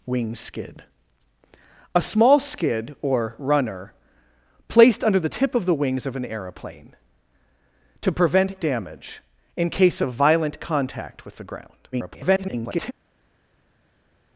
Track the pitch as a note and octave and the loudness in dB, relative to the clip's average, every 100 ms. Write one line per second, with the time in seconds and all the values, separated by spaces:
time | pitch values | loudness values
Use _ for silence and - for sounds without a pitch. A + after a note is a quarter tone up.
0 | - B2 A2+ A#2 - - - - - _ | -2 -2 -2 -6 -8 -8 -10 -14 -20 _
1 | _ _ _ _ _ - _ - _ F3 | _ _ _ _ _ -20 _ -20 _ -2
2 | - G#3+ A#3 C#4+ - - D3+ A2+ B2 - | 0 4 6 6 4 -2 0 0 -4 -6
3 | C#3 B2+ A2+ - C#3 D3 A#2+ F#2 G2 _ | 0 0 0 -4 0 2 2 -6 -14 _
4 | _ _ _ _ _ _ _ A3+ B3 - | _ _ _ _ _ _ _ 6 6 6
5 | A3 F#3+ D#3 - C4+ A#3+ F3+ D3 C#3 C3 | 0 0 -2 -2 -2 0 0 0 0 -2
6 | C3+ B2 B2 A2 F#2 - G2 D#2+ D2 _ | -4 -6 -6 -8 -8 -10 -14 -14 -20 _
7 | _ _ _ _ _ _ _ _ _ _ | _ _ _ _ _ _ _ _ _ _
8 | G3+ E3 E3+ F3+ F#3+ F#3+ D#3+ B2 E2+ D#2 | -4 2 2 4 0 -2 -2 -2 -6 -14
9 | - - _ _ _ - E3+ - F#3 - | -16 -18 _ _ _ -4 -4 4 2 2
10 | C3+ A#2+ C#3+ E3 D3+ - - D#3 C3 B2+ | -4 2 2 4 0 -6 -4 -2 -2 -6
11 | D2+ - G#2 - F#2+ - - _ _ B2+ | -12 -14 -18 -14 -12 -12 -14 _ _ -8
12 | F2+ - D3 F#3+ F#3+ A#3+ - - - - | -8 -6 0 0 -2 -6 -4 -4 -6 -14
13 | _ _ _ _ _ _ _ _ _ _ | _ _ _ _ _ _ _ _ _ _
14 | _ _ _ | _ _ _